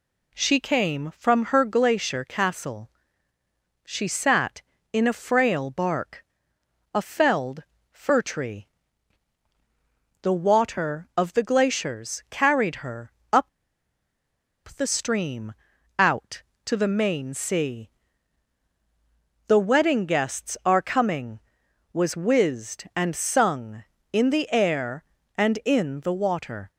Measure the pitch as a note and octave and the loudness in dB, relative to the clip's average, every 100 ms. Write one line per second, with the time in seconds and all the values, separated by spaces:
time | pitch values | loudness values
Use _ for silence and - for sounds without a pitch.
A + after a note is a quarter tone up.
0 | _ _ _ - - C#4 - C4+ F#3 C#3+ | _ _ _ -6 0 0 2 0 0 -2
1 | D3+ _ - A#3 A3+ C4+ B3 A#3 B3 A3+ | -8 _ 2 2 4 2 2 2 2 2
2 | - C3 B2+ - F#3+ - D3 G#2+ A2+ _ | -2 -6 -6 -2 -2 -2 -10 -10 -14 _
3 | _ _ _ _ _ _ _ _ - - | _ _ _ _ _ _ _ _ -12 -6
4 | G3 - C#4+ A3 B2 - _ _ _ A3 | -4 0 2 2 0 -8 _ _ _ 0
5 | A#3 - - B3 B3+ D#3+ C3+ C3 F3+ D3+ | 0 -2 0 2 2 0 -4 -4 -2 -2
6 | - - _ _ _ _ _ _ _ G#3+ | -6 -14 _ _ _ _ _ _ _ -4
7 | - - D4+ F3 B2+ C#3+ _ _ _ _ | -4 2 2 2 -2 -10 _ _ _ _
8 | - C4+ - - B2 G#2 - _ _ _ | 2 2 2 -6 -6 -8 -16 _ _ _
9 | _ _ _ _ _ _ _ _ _ _ | _ _ _ _ _ _ _ _ _ _
10 | _ _ F#3 F3+ F#3 G#3+ A3+ - D#3 D3+ | _ _ -2 0 4 2 2 -4 -6 -6
11 | F3 - F3+ - A3+ C4 C4 - D3+ A2 | -4 -2 0 -2 2 2 4 0 -6 -8
12 | A2+ - _ - C#4 C#4+ G#3 D3 C3+ A#2 | -10 -12 _ 0 2 2 0 -4 -10 -12
13 | A#2 _ _ B3 - _ _ _ _ _ | -14 _ _ 2 2 _ _ _ _ _
14 | _ _ _ _ _ _ - - C#4 - | _ _ _ _ _ _ -20 -6 -4 -2
15 | - A3 E3 A#2+ G#2+ - _ _ _ - | -2 -2 -2 -6 -10 -14 _ _ _ 2
16 | F#3 C3+ _ - _ _ - G#3+ G3+ G3+ | 2 2 _ -18 _ _ -6 0 0 2
17 | G#3+ D#3 C3 C3+ - F3+ C#3+ A#2 G#2+ _ | 0 -2 -6 -8 -2 -2 -2 -6 -14 _
18 | _ _ _ _ _ _ _ _ _ _ | _ _ _ _ _ _ _ _ _ _
19 | _ _ _ _ - G#3+ G3 C4+ D#4+ C4 | _ _ _ _ 4 4 6 2 4 0
20 | E3+ D#3+ C3+ - - - F#3 F#3 - C4 | 0 0 0 -6 -12 -4 2 2 2 0
21 | A3+ D3+ A#2+ A2 _ _ _ _ _ E3 | 0 -2 -8 -14 _ _ _ _ _ -2
22 | F3 E3+ F#3 C4+ F3 A#2+ A2 - - F3 | -2 0 2 2 2 -2 -12 -16 -8 -4
23 | F3 D#3 - C#4 G#3+ C#3 A2+ A2 - _ | -2 -2 0 2 2 0 -10 -16 -18 _
24 | _ G#3 B3+ D4+ - A#3 F#3+ D3 B2 C3+ | _ 0 2 2 0 2 2 0 -4 -8
25 | _ _ _ - G#3+ G#3+ - C#4 D#3 C#3 | _ _ _ 0 0 0 0 0 0 -4
26 | F3+ F#3 G3 F3 - A2 G2 | -6 -2 -2 -2 -6 -12 -12